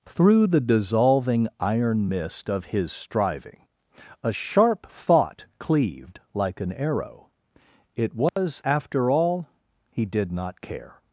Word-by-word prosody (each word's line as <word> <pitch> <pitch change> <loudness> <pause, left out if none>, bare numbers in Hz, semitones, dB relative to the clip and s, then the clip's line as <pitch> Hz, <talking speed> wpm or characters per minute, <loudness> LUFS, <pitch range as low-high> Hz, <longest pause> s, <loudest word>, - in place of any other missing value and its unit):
Through 215 +5 +5
the 165 -6 +3
dissolving 115 +2 +3
iron 110 0 0
mist 90 +1 -5
of 100 -3 -3
his 95 -6 -3
striving, - - -4 0.6
a - - -1
sharp 215 0 +2
thought - - +2
cleaved 95 - -2
like 100 -1 -3
an 90 -2 -4
arrow. 145 +5 -5 0.7
It 115 -1 -3
was 165 +4 -1
after 135 -2 0
all 170 +3 +1 0.4
he 115 - -3
did 100 -2 -3
not 90 +1 -7
care. - - -12
115 Hz, 125 wpm, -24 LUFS, 100-150 Hz, 0.7 s, Through